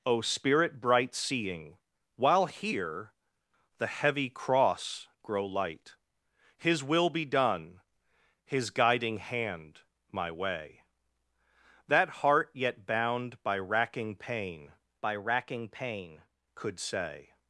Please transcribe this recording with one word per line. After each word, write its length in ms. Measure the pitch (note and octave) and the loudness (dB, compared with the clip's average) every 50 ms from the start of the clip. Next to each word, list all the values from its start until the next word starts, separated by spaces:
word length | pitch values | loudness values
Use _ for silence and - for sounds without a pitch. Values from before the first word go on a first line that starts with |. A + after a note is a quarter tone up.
| _ | _
O 160 | C3 A#2+ A#2 | 2 2 2
spirit 600 | A2+ - - - - C3+ C#3 D#3 E3+ E3 D3 B2 | 2 -2 -4 0 2 4 4 4 4 2 -2 -4
bright 320 | A2 B2 B2 B2 B2+ B2+ - | 2 4 4 4 4 0 -4
Seeing, 640 | - - - C#3 B2 G#2+ F#2+ F2+ E2 D2+ D2 - _ _ _ _ _ _ _ _ | -8 -4 -4 -4 -4 -4 -6 -6 -8 -10 -16 -20 _ _ _ _ _ _ _ _
while 320 | - A#2+ C#3+ E3+ F#3+ F#3 | 2 4 4 6 4 4
here, 640 | D#3+ - - - G#3+ F3+ G#2 F2+ D#2+ D#2 F2+ G#2+ - _ _ _ _ _ _ _ _ _ _ _ _ _ _ | 0 -4 -8 -6 -4 -4 -4 -4 -4 -6 -10 -12 -14 _ _ _ _ _ _ _ _ _ _ _ _ _ _
the 80 | A#2 | -6
heavy 420 | A2 - - - D3 C#3 C#3+ C3+ B2 | -6 -4 0 0 0 2 0 -4 -6
cross 800 | _ - - - C3 C3+ B2+ G2+ F2 - - - - - - _ _ _ - | _ -8 -2 2 4 4 6 4 2 0 -6 -10 -10 -12 -14 _ _ _ -8
grow 220 | - G#2+ G2 G2+ | -4 -2 -2 -2
light, 500 | G2 F#2+ G2 F#2+ F2 E2 - _ - - _ _ _ _ _ _ _ _ _ _ _ _ | -2 -2 -2 -2 -2 -6 -12 _ -20 -20 _ _ _ _ _ _ _ _ _ _ _ _
"His 260 | _ - E3+ E3+ D3+ C#3 | _ 0 0 2 2 2
will 260 | C3+ D#3+ E3+ F3 F3 | 2 4 4 4 2
be 160 | C#3+ E3 D#3 | 0 -2 -4
done; 560 | C3+ C3+ C3+ C3 A#2 G2 E2+ D#2+ E2 F2+ F2+ _ _ _ _ _ _ _ _ _ _ _ _ _ | 0 2 2 4 4 2 -2 -6 -14 -20 -20 _ _ _ _ _ _ _ _ _ _ _ _ _
His 240 | _ C#3+ C3+ A#2+ G2+ | _ -2 -2 -2 -2
guiding 480 | - - A#2+ A#2 B2 A#2+ A#2+ A2+ A2 | 2 4 4 6 4 4 0 -4 -4
hand 640 | G2+ - - B2 A#2+ A#2 G#2+ F#2 E2 D#2 D#2 - - _ _ _ _ _ _ | -6 -8 -6 -6 -4 -4 -4 -6 -8 -12 -18 -20 -20 _ _ _ _ _ _
my 200 | - G2 F2 E2+ | -6 -6 -6 -6
way!" 520 | E2 E2 F#2+ F#2+ F2+ D#2+ D2+ D2 - _ _ _ _ _ _ _ _ _ _ _ _ _ _ _ _ _ _ _ _ _ _ | -6 -4 -4 -4 -4 -4 -8 -14 -18 _ _ _ _ _ _ _ _ _ _ _ _ _ _ _ _ _ _ _ _ _ _
That 220 | - C#3+ D#3+ F#3 D#3+ | 4 4 4 4 2
heart, 420 | - - - C#3+ C#3+ D#3 D#3 - _ | -2 2 4 6 6 6 4 0 _
yet 320 | C3 B2+ B2 - - G2+ | -2 -2 -2 -2 -4 -4
bound 560 | - A2+ A2+ A#2 A#2 A#2+ B2 B2 B2 A#2+ _ _ | -2 0 2 2 2 0 -2 -4 -6 -10 _ _
by 140 | G#2 G2 | -2 -2
racking 580 | G2 F#2+ F#2 G#2+ A2 A#2 - - C3 A2+ A2 G#2 | -2 -2 0 2 2 2 0 -2 -8 -6 -6 -8
pain 560 | - - - A#2+ A2+ G2+ F#2 E2+ D#2 D2 C#2+ - _ _ _ _ _ | -10 -8 -6 -6 -4 -4 -6 -8 -10 -16 -20 -20 _ _ _ _ _
by 140 | - G#2+ G#2+ | -4 -4 -4
racking 540 | G#2 G2 A2+ A#2 B2 - - C#3 A#2 A#2 G#2+ | -4 -2 0 0 0 0 -4 -8 -8 -8 -10
pain, 520 | - - C3 B2 A2 G2+ F2+ E2 D#2 D2+ _ _ _ _ _ _ _ | -10 -10 -8 -8 -6 -8 -10 -12 -18 -20 _ _ _ _ _ _ _
could 260 | - - A2 F#2 E2+ | -8 -8 -8 -6 -6
say. 520 | - - - G2 F2+ D#2 D2 D2 D2 _ _ _ _ | -8 -6 -4 -4 -4 -4 -8 -12 -16 _ _ _ _